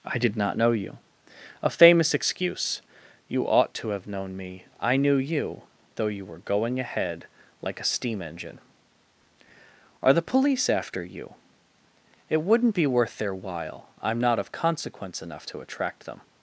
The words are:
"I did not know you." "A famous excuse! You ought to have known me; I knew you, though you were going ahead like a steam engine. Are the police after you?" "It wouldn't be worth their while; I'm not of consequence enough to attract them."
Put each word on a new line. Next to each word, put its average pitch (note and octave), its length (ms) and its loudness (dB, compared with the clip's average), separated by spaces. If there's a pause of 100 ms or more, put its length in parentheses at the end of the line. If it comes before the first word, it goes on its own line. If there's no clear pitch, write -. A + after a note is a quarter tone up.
"I - 120 -4
did A#2 180 2
not G2+ 220 0
know A#2 140 4
you." G#2+ 260 -4 (640)
"A - 80 0
famous E3+ 460 8
excuse! - 680 -4 (460)
You C3 200 -2
ought - 280 4
to - 140 -6
have G2+ 180 -4
known G2 280 -6
me; F#2 300 -10 (140)
I B2 180 2
knew C#3 200 4
you, C3+ 440 -2 (340)
though A2 120 0
you G2+ 180 -4
were F2 140 -12
going A2+ 400 0
ahead F2+ 480 -4 (340)
like F#2+ 180 -6
a - 60 -10
steam A2+ 340 -2
engine. E2+ 420 -10 (1400)
Are C3+ 120 6
the E3 100 2
police C4 480 0
after F#2+ 320 -2
you?" F2 320 -12 (960)
"It D#3 100 2
wouldn't A3+ 320 2
be E3 140 2
worth B2 320 2
their G2+ 160 -2
while; F2+ 540 -8 (120)
I'm A#2 180 0
not A#2+ 200 2
of G2 120 -6
consequence C3 720 -4
enough E2 260 -12
to D#2 120 -12
attract - 460 -8
them." - 160 -12 (220)